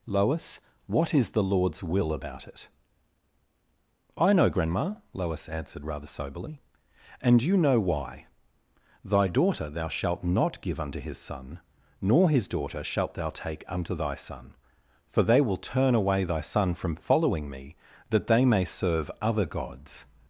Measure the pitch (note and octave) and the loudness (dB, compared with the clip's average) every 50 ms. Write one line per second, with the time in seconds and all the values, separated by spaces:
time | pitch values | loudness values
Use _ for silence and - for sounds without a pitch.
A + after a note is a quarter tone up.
0 | _ - G2 G2 G2+ A2+ D3 E3 - - - - _ _ _ _ _ - G2 C3 | _ 0 2 2 4 2 2 -2 -4 -6 -8 -10 _ _ _ _ _ -2 0 0
1 | E3+ - - C#3+ A#2 - - A2 G2 F#2+ G2 F#2 F2+ F2+ D#2 - G2+ D#2+ F2 G2 | 2 4 4 2 2 4 2 0 2 2 2 2 2 2 0 -4 -4 -2 0 0
2 | F2+ D#2 D#2 C#2 D2 C#2+ C2 C2 - - - - - - _ _ _ _ _ _ | 0 0 -2 -4 -4 -10 -10 -12 -16 -16 -14 -16 -16 -16 _ _ _ _ _ _
3 | _ _ _ _ _ _ _ _ _ _ _ _ _ _ _ _ _ _ _ _ | _ _ _ _ _ _ _ _ _ _ _ _ _ _ _ _ _ _ _ _
4 | _ _ _ - E3+ G3 G#3 F#3 B2+ F#2 D#2 F#2 D#2+ D#2+ E2+ G2 C#3 F#3 G#3 - | _ _ _ 2 4 4 6 6 4 4 4 2 0 2 0 0 -2 -4 -6 -10
5 | _ _ - - F2+ E2 D#2+ D#2 - - D#2+ D#2+ D#2 - - D2+ D2 D2+ D2+ D2 | _ _ -6 -4 -4 -4 -4 -6 -6 -6 -6 -6 -6 -8 -12 -10 -8 -6 -8 -8
6 | D2 - - - C#2+ C#2 C#2 E2 G2 C#3 D#3 - _ _ _ _ _ _ _ _ | -8 -10 -8 -6 -8 -8 -8 -10 -10 -10 -12 -14 _ _ _ _ _ _ _ _
7 | - - - _ - B2+ A#2+ A#2+ A#2 E3 G3 F#3+ D#3+ C#3+ C3 A#2 G2 F#2 D#2 D2 | -20 -20 -18 _ 4 4 4 6 6 4 2 4 4 4 4 4 2 2 0 0
8 | C2+ B1 B1 C#2+ - _ _ _ _ _ _ _ _ _ _ _ _ _ _ _ | -2 -8 -12 -16 -20 _ _ _ _ _ _ _ _ _ _ _ _ _ _ _
9 | - G2 G#2 G2+ G2 F#2 E2+ C3 E3+ G3 D#3+ - D#2 D2 D2+ E2 D#2+ E2 - - | -4 0 2 2 2 2 2 2 2 2 0 -2 -6 -6 -4 -4 -4 -4 -4 -2
10 | - F2+ F2 - - F2+ F2+ G#2+ D3+ F3 - - - F#2 D#2 D2+ D2+ D2 C#2 D2+ | -2 -2 -2 0 0 0 2 2 0 0 -4 -4 -6 -4 -4 -4 -4 -6 -6 -6
11 | C2 D#2 C#2 - - - D2 C2+ C2+ C2 D#2+ - _ _ _ _ _ _ _ _ | -8 -6 -6 -6 -6 -6 -8 -10 -12 -14 -14 -16 _ _ _ _ _ _ _ _
12 | G2 F#2+ A#2 D#3+ F#3+ D#3+ D3+ B2+ F#2 - - D#2+ C#2+ D2 - D2+ D2+ - - G#2 | 0 2 4 4 4 4 4 2 0 0 -4 -4 -4 -4 -6 -6 -6 -4 -2 -2
13 | F#2 - - F#2+ E2 D#2+ - - - E2+ D#2+ - - - F#2 F2+ E2+ - F#2 D#2 | -2 -2 -4 -4 -4 -4 -4 -6 -6 -6 -8 -8 -8 -6 -4 -4 -4 -4 -4 -2
14 | D#2+ D2 C#2+ - - - C#2 C2 B1 B1 - _ _ _ _ _ _ _ _ _ | -2 -4 -4 -6 -8 -10 -10 -12 -14 -20 -20 _ _ _ _ _ _ _ _ _
15 | _ _ - A2 F#2+ G2 A#2 C#3 C#3+ A2+ F#2+ - - - - C3 C3+ C3 A#2+ A2+ | _ _ 0 2 4 6 4 4 4 2 0 -4 -4 -4 0 2 2 4 2 2
16 | G2 G2 F#2+ G2 F#2+ E2 E2+ D#2 D2+ - - G#2+ G2 F2+ E2+ - - F2 D#2 - | 2 2 2 0 0 0 -2 -2 -2 0 0 2 2 2 0 -2 -2 -4 -4 -4
17 | - - C3 D#3+ E3+ C3+ F#2+ D#2 D2+ C#2+ C2+ C2+ C2+ C#2+ - _ _ - - - | 0 2 2 2 4 0 0 -2 -4 -8 -10 -12 -14 -14 -18 _ _ -20 -20 -20
18 | _ _ A2 G#2 - - A2+ A#2 C3 B2+ A#2 G2 F#2+ - - - - F2+ E2 D#2+ | _ _ 0 0 2 4 4 4 6 6 4 4 2 0 -2 0 0 2 2 0
19 | D2 - - _ - A2+ A2 G#2+ F#2+ D#2 - E2 C2 B1 B1+ C2 D2 - - - | 0 -4 -8 _ -2 0 2 0 0 0 -2 -6 -6 -6 -10 -14 -12 -12 -12 -12
20 | - - _ _ - | -14 -18 _ _ -20